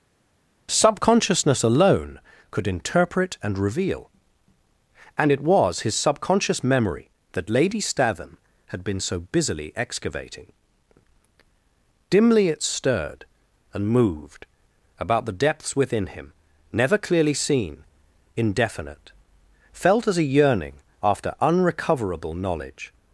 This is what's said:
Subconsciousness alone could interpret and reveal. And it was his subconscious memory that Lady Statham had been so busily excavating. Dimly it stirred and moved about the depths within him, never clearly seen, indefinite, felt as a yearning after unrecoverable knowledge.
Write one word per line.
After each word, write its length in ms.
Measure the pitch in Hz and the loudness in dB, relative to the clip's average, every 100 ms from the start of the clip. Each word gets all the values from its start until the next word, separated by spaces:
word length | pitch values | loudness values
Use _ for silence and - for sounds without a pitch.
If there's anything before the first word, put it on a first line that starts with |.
| _ _ _ _ _ _ - | _ _ _ _ _ _ -6
Subconsciousness 920 | - 220 208 - 233 - 180 156 131 | 4 4 4 4 4 4 2 2 2
alone 560 | 117 123 190 110 73 69 _ - _ | 2 4 4 4 -2 -14 _ -20 _
could 160 | - 98 | -4 -2
interpret 720 | 90 - 175 175 - 185 - | -4 -2 0 0 -2 -4 -6
and 160 | 104 98 | -4 0
reveal. 500 | 101 127 190 65 - _ _ _ _ _ _ _ _ _ - - | 0 0 -4 -4 -10 _ _ _ _ _ _ _ _ _ -10 -2
And 140 | 147 | 2
it 80 | 135 | 2
was 400 | 143 190 98 - | 2 2 2 0
his 160 | 117 - | -4 0
subconscious 680 | 156 147 - 196 - - | -2 -2 -2 0 0 -2
memory 480 | 127 131 104 71 - _ _ | 0 2 0 -4 -12 _ _
that 180 | - 85 | -8 -2
Lady 300 | 117 185 220 | 0 0 -2
Statham 580 | - - 120 101 - - _ _ _ | -6 0 -2 -2 -12 -18 _ _ _
had 160 | 98 | -10
been 160 | 92 98 | -6 -6
so 180 | - 90 85 | -4 -6 -2
busily 400 | 170 147 80 76 - | -2 -2 -6 -8 -8
excavating. 680 | 123 - 87 73 64 - - _ _ _ _ _ _ _ _ _ _ _ _ _ _ _ _ | -8 -6 -8 -8 -12 -18 -20 _ _ _ _ _ _ _ _ _ _ _ _ _ _ _ _
Dimly 400 | 190 233 226 185 | 4 6 4 2
it 120 | 151 | -2
stirred 640 | - - 135 113 73 - - _ _ _ _ | -6 -4 -2 -2 -4 -10 -20 _ _ _ _
and 140 | 98 104 | -4 0
moved 580 | 120 113 76 71 - - _ _ _ _ _ | 4 2 0 -12 -20 -20 _ _ _ _ _
about 260 | 85 113 113 | -2 -2 -2
the 60 | |
depths 440 | 92 143 - - 139 | -2 -2 -2 -6 -2
within 300 | 131 113 90 | 0 -2 -4
him, 280 | - 69 _ _ _ _ | -10 -18 _ _ _ _
never 260 | 123 131 208 | -2 2 0
clearly 360 | - 170 151 | 2 2 2
seen, 440 | 139 - 139 87 69 - _ _ _ _ - | 0 0 -2 -2 -10 -20 _ _ _ _ -2
indefinite, 720 | 110 98 110 - 73 76 - _ _ _ _ _ _ | -2 0 -2 -4 -14 -16 -20 _ _ _ _ _ _
felt 340 | - 170 220 220 | -2 2 2 0
as 120 | 175 | 0
a 120 | 147 | 2
yearning 440 | 139 147 110 71 71 _ _ | 4 4 2 -2 -14 _ _
after 320 | 104 98 90 - | -2 0 -4 -2
unrecoverable 960 | 147 175 180 165 - 151 101 82 80 85 | 2 2 2 0 -2 0 0 -4 -6 -6
knowledge. 580 | 95 80 67 - - _ _ | -4 -4 -8 -16 -20 _ _